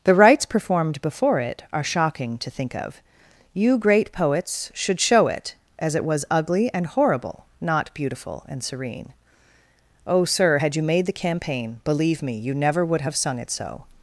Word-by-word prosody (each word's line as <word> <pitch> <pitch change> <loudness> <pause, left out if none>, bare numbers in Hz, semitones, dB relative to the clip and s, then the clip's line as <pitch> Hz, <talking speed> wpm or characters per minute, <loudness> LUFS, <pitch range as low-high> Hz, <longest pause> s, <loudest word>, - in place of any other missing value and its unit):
The 185 - +6
rites 215 +9 +9
performed 165 - -1
before 255 - +1
it 120 - -6
are 150 - -2
shocking 140 -7 -1
to 130 - -6
think 130 0 -7
of. - - -9 0.5
You 230 +8 +3
great 210 -2 +3
poets 165 0 -2
should 190 -3 -2
show 230 -3 +6
it - - -6 0.2
as 160 -1 -2
it 160 - -1
was 155 -2 -1
ugly 175 +9 +1
and 180 -2 -2
horrible, 280 - 0
not 155 -2 -1
beautiful 135 -4 -7
and 130 -3 -10
serene. 130 -2 -8 0.9
Oh, 180 0 +3
sir, 170 -3 +4
had 150 +1 0
you 155 - 0
made 170 +4 +1
the 200 - -1
campaign, 145 -12 -5
believe 155 +2 0
me, 130 -4 -4
you 120 +5 -5
never 150 +5 +1
would 165 -1 0
have 160 - -5
sung 130 -5 0
it - - -11
so." - - -7
160 Hz, 180 wpm, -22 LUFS, 140-185 Hz, 0.9 s, rites